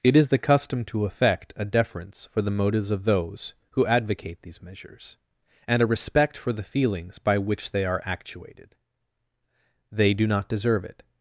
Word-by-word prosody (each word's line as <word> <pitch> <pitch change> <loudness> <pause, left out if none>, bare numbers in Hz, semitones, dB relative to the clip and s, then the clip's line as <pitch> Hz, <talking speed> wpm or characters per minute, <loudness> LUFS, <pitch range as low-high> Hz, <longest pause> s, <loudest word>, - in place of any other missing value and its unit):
It 125 +2 +6
is 155 -2 +7
the 135 - +4
custom 140 -4 +2
to 105 +1 -2
affect 95 - +1
a - - -5
deference 100 -3 -2
for 110 - -2
the 105 - -2
motives 100 +1 0
of 100 -2 -3
those 95 -6 -1 0.2
who - - +2
advocate 105 -7 -1
these 85 0 -17
measures, 90 +2 -17 0.5
and 120 0 +3
a 115 - +5
respect 150 +6 +2
for 120 - -3
the 110 -1 -7
feelings 100 -6 -2
by 100 -1 +2
which 105 +1 -4
they 100 -1 0
are 90 -1 -2
actuated. - - -10 1.2
They 105 -2 +4
do 110 +2 +1
not 100 0 -1
deserve 110 -3 0
it. - - -16
105 Hz, 175 wpm, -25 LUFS, 100-115 Hz, 1.2 s, is